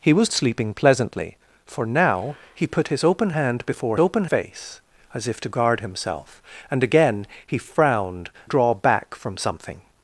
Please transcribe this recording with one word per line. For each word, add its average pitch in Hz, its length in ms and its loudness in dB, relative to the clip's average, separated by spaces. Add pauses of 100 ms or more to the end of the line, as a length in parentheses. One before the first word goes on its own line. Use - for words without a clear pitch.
He 151 120 4
was 208 180 4
sleeping 110 420 -2
pleasantly, 117 640 2 (280)
for - 220 -6
now 127 480 0 (180)
he 160 140 -4
put - 200 -2
his 147 160 -2
open 185 280 2
hand 135 360 -2
before 113 320 -4
open 190 280 2
face, - 560 -6 (340)
as 117 140 -4
if 110 120 -4
to - 80 -8
guard 117 300 2
himself, 92 640 -10 (280)
and 131 140 0
again 120 420 4 (200)
he 139 120 -4
frowned 101 720 0 (160)
draw 120 300 2
back 110 420 0
from 101 200 -8
something. - 420 -8 (260)